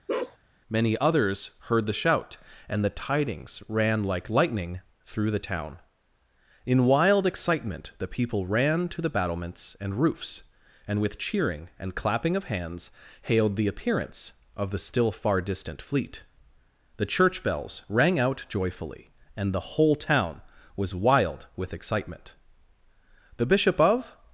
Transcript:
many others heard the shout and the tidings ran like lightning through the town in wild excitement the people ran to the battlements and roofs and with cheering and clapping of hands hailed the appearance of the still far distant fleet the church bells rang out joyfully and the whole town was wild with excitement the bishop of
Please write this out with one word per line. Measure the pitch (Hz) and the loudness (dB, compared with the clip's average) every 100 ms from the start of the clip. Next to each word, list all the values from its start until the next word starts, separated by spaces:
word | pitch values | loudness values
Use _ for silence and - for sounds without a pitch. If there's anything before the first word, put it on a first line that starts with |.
| - 523 494 _ _ _ _ | -4 -4 -4 _ _ _ _
many | 110 113 110 | 0 2 2
others | 147 160 101 98 - _ - | 2 4 2 0 -6 _ 0
heard | 117 107 | 0 2
the | 104 | -2
shout | 165 151 - - - - - | 2 0 -2 -18 -18 -20 -6
and | 104 | 0
the | 101 - | 0 -2
tidings | - 143 139 78 - - - | -2 -2 -2 -4 -10 -12 -4
ran | 110 110 110 | 0 2 2
like | 98 90 - | 0 -2 0
lightning | 117 165 110 87 90 _ _ | 2 2 0 -4 -8 _ _
through | - - 107 | -10 -2 0
the | 104 - | 0 -2
town | 87 76 69 _ _ _ _ _ _ _ _ | -6 -6 -12 _ _ _ _ _ _ _ _
in | 123 127 123 | 2 4 6
wild | 139 180 202 185 | 6 6 4 2
excitement | - - 160 110 78 - _ | 0 0 0 -2 -8 -10 _
the | 95 | -6
people | - 120 104 92 | -2 -2 -2 0
ran | 107 139 165 180 | 2 2 0 -2
to | - | -4
the | 160 | -2
battlements | 107 90 85 85 - - - | 0 -2 -2 -6 -8 -10 -6
and | 101 101 | -6 0
roofs | 156 - - - - _ _ _ - | 0 0 -6 -8 -12 _ _ _ -4
and | 104 | 0
with | 104 - | 0 -2
cheering | - 202 131 76 85 _ | -2 0 0 -2 -12 _
and | 95 - | -6 -2
clapping | 104 113 165 190 | -2 0 0 -2
of | |
hands | - 101 85 87 - - - - | -2 -4 -4 -6 -10 -12 -20 -16
hailed | - 113 107 101 | 2 4 4 2
the | 104 | 0
appearance | - - 180 76 - - - _ - | 0 -2 -2 -2 -6 -8 -12 _ -6
of | 101 | -4
the | 95 | -2
still | - 123 117 | -2 2 0
far | - 107 95 | 0 0 0
distant | 90 95 - 73 | 0 -4 -6 -10
fleet | - 143 - - - _ - _ _ _ _ - | -2 -2 -2 -12 -18 _ -20 _ _ _ _ -6
the | 104 | -4
church | - 185 - | 4 2 2
bells | 110 78 60 - - | -2 -2 -4 -10 -2
rang | 107 156 180 | 4 4 4
out | 127 135 - | 0 -2 -4
joyfully | 101 92 - 78 - - _ - - | -2 -2 -4 -10 -10 -20 _ -18 -4
and | 101 | -2
the | 92 - | -2 -4
whole | - 156 147 | 2 4 4
town | - 143 87 73 - - - - | 2 2 0 -6 -18 -20 -14 -6
was | 98 | -4
wild | 90 110 135 90 71 - - | 2 4 4 2 -2 -14 -8
with | 90 | -8
excitement | - - 107 90 - - - _ - _ _ _ _ _ - _ - | -6 -2 -4 -4 -14 -18 -20 _ -20 _ _ _ _ _ -20 _ -4
the | 120 | 2
bishop | 196 98 - | 4 4 4
of | 165 240 - - - | 4 4 -2 -20 -20